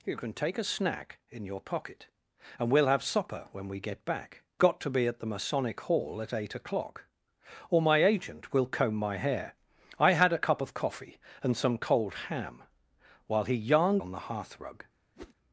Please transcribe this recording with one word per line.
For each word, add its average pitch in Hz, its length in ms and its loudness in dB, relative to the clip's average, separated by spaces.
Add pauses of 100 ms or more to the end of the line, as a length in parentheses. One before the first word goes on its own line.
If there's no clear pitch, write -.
"You 151 140 -4
can 110 160 -6
take 165 240 -4
a 220 60 -4
snack - 560 -4 (100)
in 120 160 -10
your 95 160 -8
pocket, - 460 -8 (500)
and 117 140 0
we'll 143 160 6
have 135 160 2
supper - 480 -4
when 98 160 -8
we 98 120 -6
get 98 240 -8
back. - 420 -8 (120)
Got 180 240 4
to 139 100 -4
be 127 160 2
at 120 120 -4
the 117 80 -8
Masonic 113 540 -4
Hall 101 420 -2
at - 100 -8
eight 107 220 -6
o'clock, - 500 -8 (640)
or 165 120 4
my 156 220 6
agent 185 480 0
will 131 160 2
comb 123 280 2
my 104 220 -2
hair." 123 380 -4 (440)
I 170 140 8
had 170 200 4
a 160 60 -2
cup - 240 2
of - 140 -4
coffee - 440 -6 (240)
and 123 140 2
some 123 220 0
cold 113 340 0 (160)
ham, 90 340 -8 (640)
while 107 180 0
he 127 100 0
yarned 156 480 4
on 92 140 -4
the 92 160 -10
hearthrug. - 560 -10 (680)